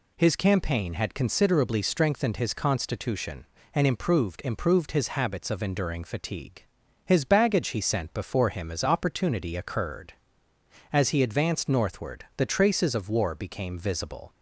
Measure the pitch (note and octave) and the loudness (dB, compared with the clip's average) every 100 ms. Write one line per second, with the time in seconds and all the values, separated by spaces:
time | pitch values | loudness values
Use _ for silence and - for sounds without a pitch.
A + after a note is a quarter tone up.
0 | _ - E3 - F#3+ G3 - B2 F#2 E2 | _ 2 2 4 4 4 4 0 0 -2
1 | G#2+ - B2 - G3+ E3+ A#2+ A2+ - - | -4 0 -2 2 4 4 2 0 0 0
2 | D#3 C#3+ B2 G#2+ A#2+ - D3 C3+ - A#2 | 0 2 -2 -2 -4 0 0 0 -2 -4
3 | - G#2 - D2 - _ _ D3 C#3+ A#2+ | -4 -4 -6 -10 -16 _ _ 0 2 2
4 | - E3+ G#2 - C3 A2 E3+ F3+ D3+ D3+ | 2 2 2 -2 -6 -2 2 2 2 -2
5 | B2 C#3+ A#2+ F#2+ - G2+ G2+ F#2 F2 E2 | -2 -2 -2 -4 -6 -4 -2 -2 -4 -4
6 | E2 G#2 - F#2 C#2 - _ _ _ _ | -6 -8 -6 -8 -10 -18 _ _ _ _
7 | - F3+ C3 G3+ A#3 G#3 - A2 - F#2+ | 2 2 6 4 4 2 0 -4 -2 -4
8 | D#2+ A2 - C3 A2+ G#2 E2 E2 C3 D#3+ | -4 -6 -2 0 0 -2 -8 -4 -2 0
9 | F3 - F3+ G#2+ E2+ E2+ - - E2 A#1+ | -2 -2 -2 -2 -4 -6 -4 -4 -4 -8
10 | - - _ _ _ _ _ - - D3 | -16 -20 _ _ _ _ _ -20 -2 2
11 | C3+ D3 B2 G#2+ E3 D#3+ - C3 G2+ - | 2 2 2 2 0 0 2 2 2 -2
12 | D2 B1 - - C3 - G3+ - D#3+ A2+ | -12 -12 -14 -4 -2 2 2 2 0 0
13 | F#2+ A2+ F#2+ D#2 - - F#2 F2+ G2 F2 | 0 0 0 -2 -8 -6 -6 -4 -2 -4
14 | D2 - - _ | -6 -10 -14 _